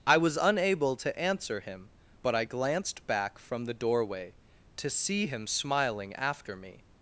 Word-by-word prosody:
I - - +10
was 165 -1 +3
unable 185 -7 +4
to - - -4
answer 185 - -1
him, 95 +2 -13 0.3
but 125 -2 +2
I 115 - +3
glanced 130 - -2
back 100 +1 -1
from 120 -1 -6
the 120 - -4
doorway 115 -6 -1 0.4
to 145 - -3
see 200 +8 +2
him 115 -5 -7
smiling 120 -8 0
after 135 -7 -3
me. 95 -1 -18
125 Hz, 160 wpm, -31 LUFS, 110-160 Hz, 0.4 s, I